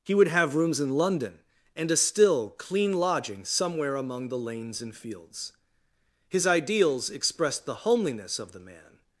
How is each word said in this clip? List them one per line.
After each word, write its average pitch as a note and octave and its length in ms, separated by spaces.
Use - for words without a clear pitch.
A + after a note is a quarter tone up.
He G3 120
would G3 140
have D#3 260
rooms D#3+ 240
in C#3+ 120
London, C#3 480
and E3 160
a D#3+ 60
still, D#3 600
clean G3 360
lodging D#3 520
somewhere D#3 500
among B2+ 340
the B2+ 80
lanes A#2 440
and A2+ 140
fields. F2+ 580
His F3+ 200
ideals E3+ 640
expressed - 560
the - 200
homeliness D#3 540
of G2+ 120
the F#2+ 80
man. F2 420